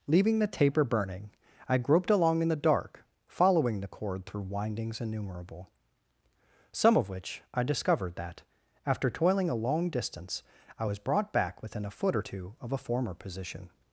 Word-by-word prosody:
Leaving 200 Hz, +8 st, +5 dB
the 215 Hz, -, +3 dB
taper 150 Hz, -5 st, +4 dB
burning, 105 Hz, -5 st, -2 dB, 0.4 s
I 130 Hz, -, +5 dB
groped 155 Hz, -, +3 dB
along 165 Hz, -5 st, +5 dB
in 165 Hz, -, +2 dB
the 165 Hz, -, +2 dB
dark, 145 Hz, -, +1 dB, 0.2 s
following 160 Hz, -, +3 dB
the 100 Hz, -, -6 dB
cord 95 Hz, -2 st, -6 dB
through 105 Hz, -, -7 dB
windings 105 Hz, +3 st, -4 dB
innumerable, 95 Hz, -6 st, -7 dB, 1.0 s
some -, -, +6 dB
of -, -, +2 dB
which 95 Hz, -1 st, -8 dB
I 125 Hz, -, +1 dB
discovered 100 Hz, -9 st, +1 dB
that, 85 Hz, -1 st, -9 dB, 0.4 s
after -, -, +1 dB
toiling 185 Hz, +1 st, +2 dB
a -, -, 0 dB
long 150 Hz, +10 st, 0 dB
distance, 90 Hz, -, -4 dB, 0.4 s
I 110 Hz, -, -1 dB
was 100 Hz, -2 st, -2 dB
brought 210 Hz, -, 0 dB
back 90 Hz, +4 st, 0 dB
within 105 Hz, -1 st, -6 dB
a 100 Hz, -, -7 dB
foot 190 Hz, -, 0 dB
or -, -, +2 dB
two 95 Hz, +3 st, -7 dB
of 125 Hz, 0 st, -8 dB
a 135 Hz, -, +1 dB
former 120 Hz, -6 st, -2 dB
position. 90 Hz, 0 st, -9 dB
115 Hz, 170 wpm, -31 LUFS, 95-160 Hz, 1.0 s, some